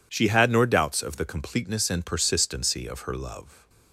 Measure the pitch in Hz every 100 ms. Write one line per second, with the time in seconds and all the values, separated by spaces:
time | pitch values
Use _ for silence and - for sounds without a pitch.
0 | _ - 110 113 120 117 120 98 78 -
1 | 71 73 - 80 76 120 107 107 - 90
2 | - 87 - 90 - - - 62 60 -
3 | - 64 64 52 - - _ _ _